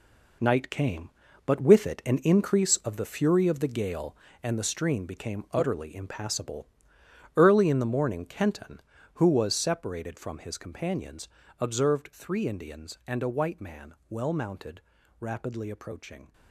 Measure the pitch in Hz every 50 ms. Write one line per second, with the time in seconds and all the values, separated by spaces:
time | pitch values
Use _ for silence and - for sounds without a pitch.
0 | _ _ _ _ _ _ _ _ 117 120 123 131 131 - - - 147 131 87 80
1 | 82 - _ _ _ _ - - _ - 139 - 131 139 208 214 - - - -
2 | _ - 123 131 - 156 175 202 196 - - 196 190 - - - - 117 107 113
3 | 104 - - - 147 151 175 185 185 175 160 135 151 139 117 113 104 95 87 78
4 | 78 - - _ - - - _ - 120 117 107 104 - - - 160 170 143 101
5 | 92 87 92 - - 117 101 101 - _ - - 170 139 101 78 78 78 82 98
6 | 101 95 - - 107 107 - - 92 - 76 76 - _ _ _ _ _ _ _
7 | _ - - - - - _ 160 165 190 202 214 202 160 139 131 123 117 117 135
8 | 151 131 95 85 87 - - - 202 208 202 - - - - - _ _ _ -
9 | - _ _ - 160 180 156 120 110 104 - - - 165 170 165 - 104 90 85
10 | 80 85 80 - - - 80 76 - 85 - - - 90 80 - - 90 - -
11 | 73 69 76 80 - _ _ _ _ - - _ 120 120 113 117 139 147 147 143
12 | - - _ - - - 180 220 214 131 104 87 78 76 76 78 78 - - _
13 | _ - 123 123 127 123 120 139 156 165 170 _ 98 87 78 71 73 78 - _
14 | _ _ 110 113 123 151 170 156 120 101 98 90 - 85 80 - _ _ _ _
15 | _ _ _ _ 113 113 113 107 - 123 117 117 107 104 104 _ - 110 110 -
16 | - - - 65 - _ _ _ _ _